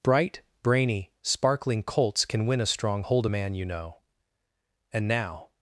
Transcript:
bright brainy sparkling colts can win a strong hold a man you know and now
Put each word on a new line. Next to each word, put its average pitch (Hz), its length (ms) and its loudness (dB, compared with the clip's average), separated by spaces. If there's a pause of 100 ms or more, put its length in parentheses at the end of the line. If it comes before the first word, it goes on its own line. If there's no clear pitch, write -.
bright 139 380 2 (220)
brainy 120 480 2 (100)
sparkling 131 640 0
colts - 400 0
can 110 220 0
win 127 140 2
a 110 60 0
strong 101 360 -2
hold 123 240 0
a 107 40 2
man 98 280 -2
you 92 100 -4
know 85 320 -8 (960)
and 107 140 0
now 110 400 -4 (140)